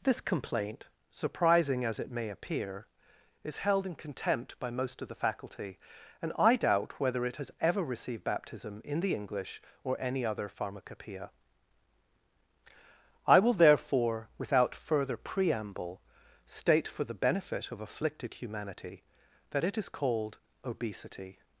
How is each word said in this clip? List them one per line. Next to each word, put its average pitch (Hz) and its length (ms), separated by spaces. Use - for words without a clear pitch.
This - 180
complaint, 110 640
surprising 147 720
as 113 140
it 120 120
may 117 180
appear, 101 580
is 151 140
held 196 280
in 185 80
contempt 143 640
by 123 120
most 123 320
of 110 60
the 113 60
faculty, 104 600
and 160 160
I 214 160
doubt - 440
whether 127 240
it 123 120
has - 160
ever 175 220
received 123 400
baptism 107 600
in 151 180
the 190 120
English 101 480
or 131 160
any 127 260
other 104 240
pharmacopoeia. 98 800
I 143 100
will 220 160
therefore 135 760
without 127 340
further 135 440
preamble 104 840
state, - 400
for - 160
the 117 100
benefit 127 580
of 104 80
afflicted - 560
humanity, 101 680
that 143 120
it 196 140
is 214 100
called 110 520
"obesity." 104 800